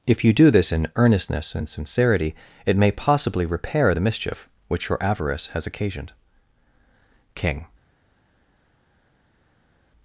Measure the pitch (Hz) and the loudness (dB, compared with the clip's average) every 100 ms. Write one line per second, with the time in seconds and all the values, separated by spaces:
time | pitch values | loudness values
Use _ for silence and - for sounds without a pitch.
0 | - 113 113 110 156 104 - 80 80 - | 0 2 4 6 6 6 2 0 -2 2
1 | 120 101 - 76 - 85 - - 78 - | 4 4 0 -4 -4 -4 -8 -8 -4 0
2 | 123 98 78 - - _ - 98 101 - | 2 2 -2 -6 -20 _ -2 2 2 2
3 | - 143 - 92 82 85 - 151 120 82 | 0 0 0 -2 -4 -4 -4 0 2 2
4 | 104 110 - - - _ _ 87 - 95 | 0 -2 -8 -10 -16 _ _ -6 -4 -2
5 | 98 - 76 69 - 82 - - 104 87 | -2 -2 -4 -4 -6 -6 -8 -6 -6 -6
6 | 69 _ _ _ _ _ _ _ _ _ | -14 _ _ _ _ _ _ _ _ _
7 | _ _ _ - 90 71 80 _ _ _ | _ _ _ -6 -4 -4 -12 _ _ _
8 | _ _ _ _ _ _ _ _ _ _ | _ _ _ _ _ _ _ _ _ _
9 | _ _ _ _ _ _ _ _ _ _ | _ _ _ _ _ _ _ _ _ _